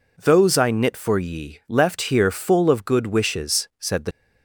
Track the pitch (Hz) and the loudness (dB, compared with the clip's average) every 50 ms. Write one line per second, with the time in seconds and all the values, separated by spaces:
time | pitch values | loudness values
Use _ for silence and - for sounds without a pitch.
0 | _ _ _ _ - 139 156 180 196 185 - 143 127 120 113 110 120 131 - - | _ _ _ _ 0 4 4 4 4 4 2 2 0 0 0 0 0 -2 -2 -4
1 | - 117 107 98 90 85 82 80 76 73 78 - _ - 110 127 151 175 - - | -4 -2 -2 -2 -2 -4 -8 -8 -10 -12 -16 -20 _ -4 0 0 0 0 -2 -8
2 | - - 135 120 98 95 - - - - 180 175 175 160 139 110 - - 127 123 | -6 0 2 2 2 2 0 -4 -2 0 2 2 4 2 2 0 0 -2 -2 -2
3 | 113 107 101 110 107 - - 90 73 73 - - - _ _ _ - - - 85 | 0 0 -2 -2 -2 -2 -6 -8 -6 -4 -4 -4 -4 _ _ _ -8 -6 -6 -4
4 | 76 87 - _ _ _ _ _ | -6 -8 -12 _ _ _ _ _